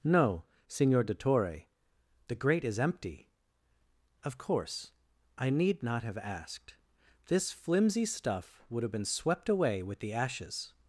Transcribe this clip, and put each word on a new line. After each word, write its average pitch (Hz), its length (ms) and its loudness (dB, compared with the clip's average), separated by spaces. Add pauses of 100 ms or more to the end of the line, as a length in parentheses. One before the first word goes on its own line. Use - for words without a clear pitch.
"No, 143 420 4 (220)
Signor 131 360 4
Dottore. 104 600 0 (640)
The 123 80 -6
grate 156 280 0
is 110 160 -2
empty." 123 500 -2 (960)
"Of 139 140 -8
course. - 540 -4 (460)
I 131 120 -2
need 170 340 2
not 117 200 -2
have 107 140 -8
asked. - 580 -10 (520)
This 190 240 0
flimsy 214 540 2
stuff - 640 -4
would 117 140 -2
have 110 80 -2
been 107 140 -4
swept - 440 -2
away 147 340 2
with 98 180 -8
the 107 140 -6
ashes. 120 600 -6 (160)